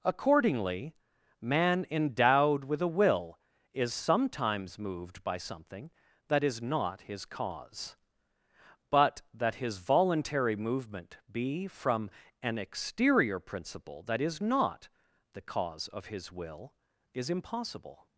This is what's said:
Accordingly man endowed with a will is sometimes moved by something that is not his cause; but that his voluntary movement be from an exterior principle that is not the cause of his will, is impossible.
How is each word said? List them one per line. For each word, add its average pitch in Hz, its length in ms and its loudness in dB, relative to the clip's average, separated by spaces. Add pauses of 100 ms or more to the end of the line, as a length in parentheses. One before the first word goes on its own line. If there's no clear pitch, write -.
Accordingly 156 920 2 (440)
man 170 500 2
endowed 139 760 4
with 143 160 -2
a 180 60 0
will 151 500 2 (340)
is 120 220 -2
sometimes 117 840 0
moved 90 440 -8
by 92 140 -2
something 92 540 -12 (360)
that 143 160 2
is 120 180 0
not 117 400 -2
his 101 240 -10
cause; - 720 -8 (960)
but 143 320 4 (120)
that 113 200 0
his 113 240 -4
voluntary 143 760 2
movement 107 640 -6 (120)
be 135 380 -4
from 113 440 -2 (300)
an 113 160 -2
exterior 127 840 2
principle 78 600 -10
that 113 180 -2
is 156 200 -2
not 220 480 -2 (440)
the 98 80 -12
cause 85 480 -4
of 101 160 -10
his 98 260 -10
will, 85 440 -10 (380)
is 127 160 -6
impossible. 180 760 -8 (100)